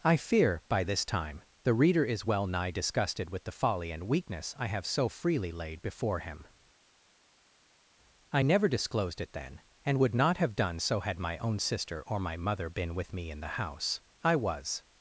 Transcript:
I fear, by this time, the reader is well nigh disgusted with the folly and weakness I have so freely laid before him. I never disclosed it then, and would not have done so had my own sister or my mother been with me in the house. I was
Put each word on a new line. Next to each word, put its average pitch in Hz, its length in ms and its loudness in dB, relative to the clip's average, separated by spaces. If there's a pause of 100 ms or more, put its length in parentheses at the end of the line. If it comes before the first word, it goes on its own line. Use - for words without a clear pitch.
I 170 140 6
fear, 131 500 4
by 98 160 2
this 95 220 0
time, 78 380 -4 (180)
the 120 140 4
reader 160 280 6
is 113 220 -2
well 101 220 2
nigh 90 240 0
disgusted 95 580 -2
with 90 140 -6
the 92 80 -6
folly 90 400 0
and 82 160 -6
weakness 107 500 -2
I 127 80 -4
have 101 220 -4
so 131 200 0
freely 120 440 -2
laid 82 320 -8
before 98 360 -2
him. 78 280 -10 (1800)
I 139 120 4
never 180 280 4
disclosed 104 520 -2
it 82 120 -8
then, 69 280 -10 (260)
and 139 120 2
would 127 140 4
not 147 240 4
have 127 180 0
done 87 260 0
so 110 180 0
had 92 200 -2
my 85 200 -4
own 113 200 0
sister - 460 -4
or 107 140 -2
my 85 180 -2
mother 90 320 -2
been 85 240 -2
with 90 180 -4
me 87 200 -6
in 76 100 -8
the - 180 -6
house. - 420 -4 (220)
I 165 120 4
was 90 480 -2 (180)